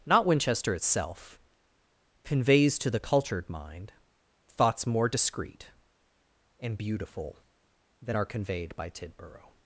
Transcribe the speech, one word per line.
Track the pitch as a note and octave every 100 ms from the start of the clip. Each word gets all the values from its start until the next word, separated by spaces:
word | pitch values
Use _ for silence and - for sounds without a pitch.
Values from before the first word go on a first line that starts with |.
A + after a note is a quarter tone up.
Not | - G#3
Winchester | F#3+ D3+ - A2+ -
itself | F2 - G#2 D#2+ - - - _ _ _ _ _ _ _ _
conveys | - C#3+ B2 C#3+ C#3+ -
to | C3+
the | A2
cultured | - C#3+ - F#2 -
mind | D#2+ D2+ D#2+ G#2 - _ _ _ _ _
thoughts | - A#2 - -
more | A2+ A#2
discreet | A#2+ - - - - - _ _ _ _ _ _ _ _ _
and | B2 G#2
beautiful | G#2+ G#2 F#2+ - D2+ - _ _ _ _ _ _
than | A#2
are | G#2+
conveyed | G2+ A2 G2+ F2+ E2+
by | - E2
Tidborough. | - - - E2 D2 - _